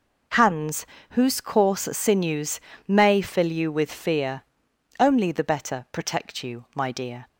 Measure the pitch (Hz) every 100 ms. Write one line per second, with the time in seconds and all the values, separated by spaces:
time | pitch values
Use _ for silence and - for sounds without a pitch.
0 | _ _ _ - 233 160 151 - - -
1 | - - 254 - - 220 196 190 - -
2 | - 196 170 151 151 - - - - 202
3 | 208 202 180 - 170 160 160 151 151 -
4 | 175 156 135 135 _ _ _ _ _ -
5 | 269 262 185 160 156 147 - 131 127 -
6 | - - - - 127 120 120 143 131 123
7 | 123 120 120